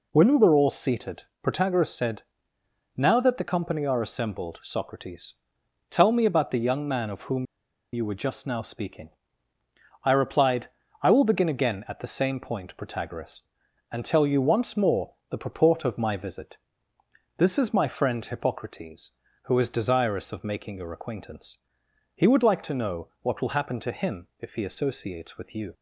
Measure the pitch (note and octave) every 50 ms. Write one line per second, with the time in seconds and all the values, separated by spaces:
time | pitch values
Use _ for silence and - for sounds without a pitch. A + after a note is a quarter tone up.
0 | _ _ _ D3 F3+ A#3+ D4 C#4 A3 F3 D3+ C#3+ C#3+ C3+ - - - C3+ B2 -
1 | - - F2+ - - _ _ _ - C#3 - - F#3 G3 F3+ F#3 D#3+ - - -
2 | B2+ A#2 A2 G#2 _ _ _ _ _ _ _ _ _ _ _ _ _ _ _ B2+
3 | C3 D#3 G#3+ B3 A3+ C4 B3 - F#3 - - F3 E3+ - D#3+ D#3 D3 C#3 C3 A#2+
4 | A2 - - - A#2+ G#2+ F#2 - F2+ E2+ E2 - - - - A2+ - - - -
5 | - F#2+ F2 - - - - _ _ _ _ _ _ _ _ _ _ _ - -
6 | F3 G#3+ A#3+ A#3+ A3+ G#3 E3 E3 C#3 - - A#2+ A#2 B2 C3 C#3+ D3 C#3+ C3+ B2
7 | A2+ G#2+ G2+ - - - C3 C3 B2+ - _ _ _ _ _ _ _ _ - A#2+
8 | A2+ G#2 G2+ F#2+ - C3+ - - - C3+ B2 A2+ G#2+ - - - G#2+ F#2+ - -
9 | D#2 D#2 _ _ _ _ _ _ _ _ _ _ _ _ _ _ _ _ _ _
10 | - C3+ C3+ C#3 C3+ C3+ - D3+ C#3 C3 B2+ B2 - - _ _ _ _ _ _
11 | - D3+ G#3+ C4+ C4+ G#3 G3+ F3+ F#3 E3 C#3+ A#2+ C3+ A#2+ G#2 F#2+ G#2 - G2+ -
12 | - - - - C3+ C3+ C3+ B2+ - - A#2 G2+ F#2 F2+ - - G#2+ - - G2
13 | E2+ E2+ F2 E2 D#2 - - - _ _ _ _ _ _ _ _ _ _ - A#2+
14 | A#2 - - D#3 D3 C#3+ C#3+ C#3 C3 C#3 F3 A#3 B3 - - G#3 G3+ F3 B2+ G2
15 | F2 - _ _ _ _ - - - - - - D#3+ E3 D#3+ E3 - B2+ A2 -
16 | A2+ A2 G#2 F#2 G2+ F#2+ - - D#2 _ - _ _ _ _ _ _ _ _ _
17 | _ _ _ _ _ _ _ - F3 F#3+ - - C4 G#3 - G3+ D#3 B2+ - -
18 | C#3+ C3 A#2+ A#2 A2 - A#2+ - - C3 - - - G2+ - - E2 E2 D#2 -
19 | - - _ _ _ _ _ _ _ - B2+ B2+ B2 A2+ - A#2+ G#2+ A#2+ B2+ B2+
20 | B2 A2 G2+ F#2+ - - - F#2 - G#2 G#2 G#2 - A2 G2+ F#2 F2+ E2 E2+ -
21 | - - A2+ G2+ - - D#2 - - - - _ _ _ _ _ _ _ _ _
22 | _ _ _ - D#3 G#3+ C4 C4 A#3+ A3+ F#3+ - - - D3 B2+ A#2 G2+ F2 E2+
23 | E2 _ _ _ _ B2+ A2+ - C3+ A#2 - C#3+ C#3+ - C3 A2+ - B2 - -
24 | - F3+ A2 F2 F2 _ _ _ - - - - G2+ F#2 - - D3 C#3 B2 -
25 | - G#2 F2+ E2+ E2 - - - F#2+ - - A2 G#2+ F2 - _